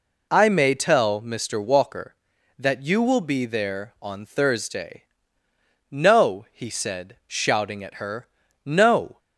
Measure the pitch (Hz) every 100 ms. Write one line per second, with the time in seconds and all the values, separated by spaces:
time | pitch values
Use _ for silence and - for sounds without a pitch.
0 | _ _ _ 170 214 185 135 139 - 147
1 | 107 104 117 113 - 110 104 139 120 92
2 | - _ _ _ _ _ 135 131 139 202
3 | 240 254 151 139 120 110 101 98 104 _
4 | 104 98 107 - 143 117 - 98 82 -
5 | _ _ _ _ _ _ _ _ _ 139
6 | 175 226 143 95 113 _ 120 - 110 92
7 | 92 - _ - - 113 104 104 95 -
8 | 101 110 - _ _ _ 143 160 226 202
9 | 82 - _